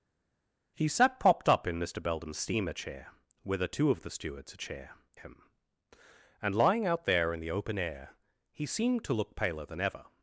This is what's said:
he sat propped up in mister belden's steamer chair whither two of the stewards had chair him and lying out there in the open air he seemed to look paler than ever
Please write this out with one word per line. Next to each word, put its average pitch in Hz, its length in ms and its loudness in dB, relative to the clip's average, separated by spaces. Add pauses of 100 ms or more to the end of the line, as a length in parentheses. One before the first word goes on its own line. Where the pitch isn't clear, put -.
(760)
he 156 120 2
sat 254 320 4
propped - 260 6
up 117 220 4
in 85 100 -2
mister 85 220 -4
belden's 80 360 -4
steamer 101 360 -2
chair 69 400 -10 (300)
whither 92 260 -2
two 147 220 2
of 95 100 0
the - 100 -10
stewards 69 400 -10
had - 100 -18
chair 67 400 -12 (220)
him - 240 -18 (960)
and 101 140 0
lying 185 320 4
out 170 180 0
there 85 300 2
in 82 60 -4
the 80 100 -4
open 101 300 -2
air 71 320 -6 (400)
he 147 140 -6
seemed 240 400 -2
to 135 80 -2
look 107 200 -2
paler 80 320 -4
than 82 140 -8
ever - 260 -2 (160)